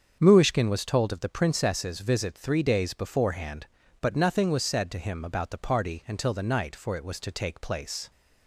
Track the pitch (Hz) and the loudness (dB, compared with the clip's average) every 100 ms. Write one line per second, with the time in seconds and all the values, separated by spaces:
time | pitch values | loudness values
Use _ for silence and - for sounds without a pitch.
0 | _ _ 165 202 151 - 110 101 - 131 | _ _ 10 10 8 2 0 0 0 0
1 | 110 98 - - 170 - 113 - 92 85 | 0 -2 -6 0 0 2 0 0 -6 -6
2 | 101 120 98 - - 151 139 104 92 - | -2 0 -2 -6 -2 0 2 2 0 -6
3 | 95 139 110 87 78 73 - _ _ _ | -4 0 0 -2 -8 -10 -16 _ _ _
4 | 123 120 180 208 190 147 - 123 92 90 | -2 0 0 2 0 0 0 -2 -4 -6
5 | 107 85 85 90 87 - - 127 90 80 | -6 -6 -6 -6 -6 -8 -2 -2 -2 -8
6 | - 104 131 95 101 127 80 - - 87 | -10 -4 -4 -2 -2 -2 -4 -8 -8 -6
7 | 82 87 - - 90 - - 92 71 - | -8 -8 -8 -6 -6 -6 -8 -6 -6 -12
8 | - _ _ _ | -12 _ _ _